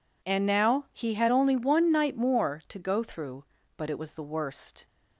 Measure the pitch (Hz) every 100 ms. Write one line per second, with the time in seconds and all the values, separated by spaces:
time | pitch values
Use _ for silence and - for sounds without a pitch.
0 | _ _ - 196 202 202 220 269 - -
1 | 226 214 233 254 269 262 254 311 339 311
2 | 294 - 247 254 160 151 _ 190 180 202
3 | 226 - 143 131 _ _ _ - 151 147
4 | 151 - 147 156 156 - - - - _
5 | _